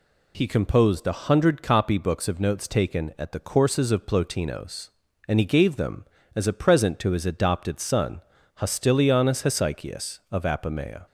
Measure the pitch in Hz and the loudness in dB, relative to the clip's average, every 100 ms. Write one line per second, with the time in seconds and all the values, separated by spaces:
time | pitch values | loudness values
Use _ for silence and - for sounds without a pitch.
0 | _ _ _ - 113 117 98 123 110 92 | _ _ _ -6 0 0 2 4 4 2
1 | 95 87 - 147 165 147 - 113 - 101 | -4 -6 2 4 4 0 0 0 2 -2
2 | 90 82 - 85 101 101 - 110 95 87 | 0 -2 -4 -2 -2 -2 -2 -2 0 -2
3 | 78 - 78 76 - 135 135 - 123 104 | -6 -8 -8 -8 -2 2 2 0 0 -2
4 | - 101 85 - 80 55 - - - _ | 0 0 0 -4 -4 -6 -12 -16 -18 _
5 | _ _ - 107 98 147 190 127 69 50 | _ _ 0 0 2 4 2 0 -6 -6
6 | - _ _ - 101 - - 170 104 78 | -16 _ _ -4 -4 0 4 4 4 0
7 | 98 87 90 82 92 87 - 78 - 120 | -2 0 -2 0 0 2 -4 -8 -2 0
8 | 65 85 _ _ _ - 101 - 120 135 | -2 -6 _ _ _ -8 -6 -2 2 4
9 | 139 127 131 127 143 - 80 71 - - | 4 4 2 0 -2 0 -2 -4 -10 -10
10 | - - _ 95 87 73 80 76 69 - | -12 -14 _ -4 -2 -4 -4 -6 -8 -12
11 | - | -18